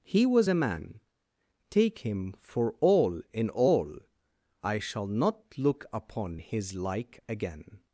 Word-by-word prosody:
He 205 +5 +4
was 235 -5 +5
a 190 - +4
man, 110 - -2 0.7
take 215 0 +3
him 100 -5 -5
for 115 -2 -2
all 90 - +5
in 110 0 -1
all, - - +3 0.6
I 105 +3 0
shall 100 0 -5
not 215 - -1
look 140 0 +1
upon 110 -6 -7
his 95 +2 -5
like 95 +6 -6
again." 95 -9 -8
110 Hz, 135 wpm, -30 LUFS, -, 0.7 s, was